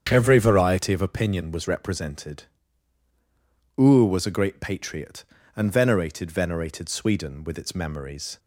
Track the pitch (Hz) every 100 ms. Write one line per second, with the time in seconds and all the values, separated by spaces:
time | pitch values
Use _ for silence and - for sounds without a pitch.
0 | - 127 120 131 110 98 90 92 - 92
1 | 95 - 110 95 82 82 92 87 - 90
2 | 78 73 - 73 _ _ _ _ _ _
3 | _ _ _ _ _ _ _ - 135 135
4 | 110 92 107 92 98 - - 95 - 80
5 | - - _ _ _ - 107 123 127 101
6 | 82 - 85 82 85 85 82 - 82 -
7 | 110 101 76 69 78 82 - 90 80 76
8 | 69 71 - -